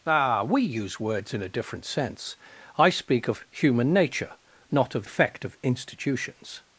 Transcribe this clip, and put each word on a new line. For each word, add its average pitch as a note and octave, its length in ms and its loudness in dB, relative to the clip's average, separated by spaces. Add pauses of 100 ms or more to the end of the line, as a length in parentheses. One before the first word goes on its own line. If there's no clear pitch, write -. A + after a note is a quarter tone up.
"Ah, C3+ 360 4
we A3+ 200 2
use A2+ 360 -4
words G#2+ 340 -2
in G#2 80 -2
a F#2 80 -6
different - 360 -8
sense. - 500 -4 (420)
I E3 120 6
speak - 380 0
of - 240 -4
human B2+ 420 4
nature, - 440 0 (340)
not C#3 240 2
of A2 140 -4
effect - 400 0
of - 180 -10
institutions." - 1000 -4 (160)